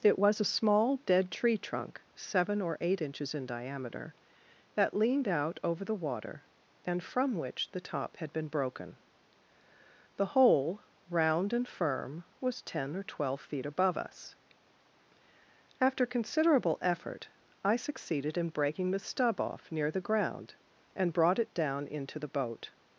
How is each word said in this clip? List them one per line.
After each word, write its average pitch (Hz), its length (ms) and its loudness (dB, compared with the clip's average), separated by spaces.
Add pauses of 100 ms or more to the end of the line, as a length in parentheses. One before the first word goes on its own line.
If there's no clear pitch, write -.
It 208 140 6
was 202 220 4
a 214 60 4
small 220 600 2
dead 185 260 4
tree 233 260 2
trunk - 440 -6 (140)
seven 196 460 0
or 170 200 -2
eight 180 220 0
inches 139 320 -6
in 135 100 -4
diameter, 127 720 -6 (580)
that - 220 2
leaned 240 320 2
out 160 360 0
over 170 220 -2
the 214 100 -2
water, 139 480 -6 (420)
and 175 180 0
from 254 320 -2
which - 360 -4
the 180 80 -6
top - 380 -6
had 156 140 -6
been 156 160 -4
broken. 131 500 -4 (1160)
The 202 120 0
hole, 185 540 4 (280)
round 170 440 2
and 240 140 -2
firm, 147 560 -4 (160)
was 254 220 -2
ten 143 340 -4
or 196 80 -6
twelve 139 380 -4
feet 135 240 -6
above 180 320 0
us. - 380 -10 (1500)
After 262 240 4
considerable 247 760 2
effort - 480 -4 (340)
I 214 120 2
succeeded 151 640 -4
in 170 120 0
breaking 156 420 0
the 196 80 0
stub 240 400 -2
off - 320 -4
near 156 180 0
the 185 120 -4
ground, 123 520 -2 (420)
and 175 180 0
brought 175 260 4
it - 140 -2
down 143 340 0
into 143 320 -6
the 143 80 -6
boat. 120 440 -4 (260)